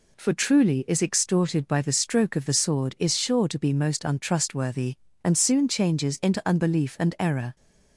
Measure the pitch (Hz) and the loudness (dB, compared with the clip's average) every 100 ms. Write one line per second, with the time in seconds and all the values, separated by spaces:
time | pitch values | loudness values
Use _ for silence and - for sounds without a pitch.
0 | _ - - 185 - 285 220 131 131 165 | _ -6 -4 -2 2 4 4 2 0 -2
1 | - - - 180 175 160 143 147 143 143 | 0 0 2 2 2 0 0 -2 0 -2
2 | - 233 214 156 139 139 - 143 131 - | 0 0 0 -2 -2 -2 0 0 -2 -2
3 | 170 - - 247 180 151 143 139 151 151 | -2 -2 0 0 0 0 0 0 0 -2
4 | 156 143 - 170 - 139 127 127 127 131 | -4 -4 -2 -2 -2 -4 -4 -4 -6 -8
5 | - _ 180 165 - 269 277 - 185 156 | -18 _ 0 0 2 2 0 0 0 0
6 | 143 147 190 190 - 175 165 165 135 - | -2 -2 -2 0 0 0 2 0 -2 -2
7 | 170 - 170 135 120 - _ _ _ | -4 0 -2 -2 -4 -12 _ _ _